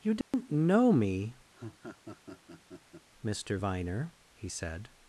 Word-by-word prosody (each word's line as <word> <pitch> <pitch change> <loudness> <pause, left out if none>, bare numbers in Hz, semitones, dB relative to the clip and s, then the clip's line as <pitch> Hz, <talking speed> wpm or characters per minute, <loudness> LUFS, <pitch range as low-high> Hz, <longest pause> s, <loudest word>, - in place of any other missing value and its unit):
"You 220 0 +2
don't 245 - -4
know 190 +11 +6
me, 105 - +2 1.9
Mister 105 -1 -3
Viner," 95 - -4 0.2
he - - -12
said. 90 +2 -8
105 Hz, 95 wpm, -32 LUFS, -, 1.9 s, know